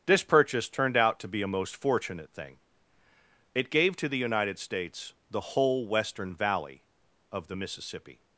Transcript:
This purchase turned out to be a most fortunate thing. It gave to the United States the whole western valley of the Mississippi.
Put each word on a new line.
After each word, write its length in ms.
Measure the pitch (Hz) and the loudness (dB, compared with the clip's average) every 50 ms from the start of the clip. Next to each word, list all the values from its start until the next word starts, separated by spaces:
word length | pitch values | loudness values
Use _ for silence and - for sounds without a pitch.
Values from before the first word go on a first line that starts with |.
| _ | _
This 160 | - 196 185 - | 4 4 4 4
purchase 440 | - - 151 139 - - 120 - | 6 6 6 6 6 0 -4 -4
turned 300 | - - - 135 131 120 | -4 -2 -2 0 2 4
out 220 | 120 113 113 - _ | 4 4 4 2 _
to 80 | - | -8
be 160 | 98 104 104 98 | -6 -4 -4 -2
a 40 | |
most 280 | 98 98 95 95 - - | 0 -2 -2 -2 -4 -8
fortunate 580 | - - 139 127 110 - - 92 82 78 - _ | -2 0 2 2 2 0 -4 -10 -10 -12 -12 _
thing. 240 | - 73 69 65 _ _ _ _ _ _ _ _ _ _ _ _ _ _ _ _ _ _ _ _ | -12 -12 -12 -14 _ _ _ _ _ _ _ _ _ _ _ _ _ _ _ _ _ _ _ _
It 160 | 127 131 - | -4 -4 2
gave 260 | - 151 170 190 180 | 2 2 2 2 0
to 120 | - - 147 | -2 -4 -4
the 80 | 139 | -2
United 400 | 127 123 117 113 107 104 101 92 | -2 0 0 0 0 0 0 -2
States 560 | - - - 113 95 90 85 - - - - - _ _ _ | -6 -8 -6 -6 -6 -6 -6 -10 -14 -14 -16 -18 _ _ _
the 120 | 104 104 | -6 -6
whole 460 | - - - 139 139 135 131 131 117 | -6 -2 0 2 2 2 2 0 -2
western 480 | 98 107 110 107 - - - 98 92 87 | 0 0 0 0 0 -6 -8 -8 -8 -4
valley 500 | 80 107 101 98 90 73 71 67 69 _ _ _ _ _ _ _ _ _ _ | -2 0 0 0 0 -2 -6 -14 -20 _ _ _ _ _ _ _ _ _ _
of 160 | 104 98 85 | -8 -8 -8
the 100 | - 95 | -8 -8
Mississippi. 640 | 95 98 90 - - - - - 76 _ 71 64 _ _ _ _ | -8 -6 -8 -8 -12 -12 -12 -12 -12 _ -16 -20 _ _ _ _